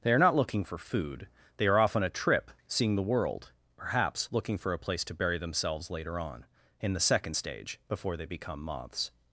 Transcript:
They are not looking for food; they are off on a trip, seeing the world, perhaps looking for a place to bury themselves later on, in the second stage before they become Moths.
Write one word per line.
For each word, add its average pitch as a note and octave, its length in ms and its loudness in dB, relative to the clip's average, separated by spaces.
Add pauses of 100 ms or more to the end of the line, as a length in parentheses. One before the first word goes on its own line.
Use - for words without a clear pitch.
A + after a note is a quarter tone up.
They A#2+ 100 2
are B2 80 6
not E3+ 160 6
looking A2 280 2
for F2 140 -6
food; D2+ 500 -4 (300)
they G#2 100 4
are G2+ 120 6
off A2 160 4
on G#2 80 4
a F#2 60 0
trip, - 420 0 (160)
seeing G#2+ 280 2
the G2 80 2
world, F#2+ 480 0 (260)
perhaps - 540 -2
looking A2+ 260 0
for F2+ 160 -2
a E2+ 60 -4
place F2+ 260 -4
to - 100 -8
bury F2 220 0
themselves D#2+ 520 -4
later E2 300 -4
on, D2 260 -8 (340)
in G2+ 140 0
the F2+ 60 -2
second F2+ 360 2
stage B1 540 -8
before G2 280 -2
they D#2+ 100 -6
become D#2+ 340 -8
Moths. D2 520 -8 (200)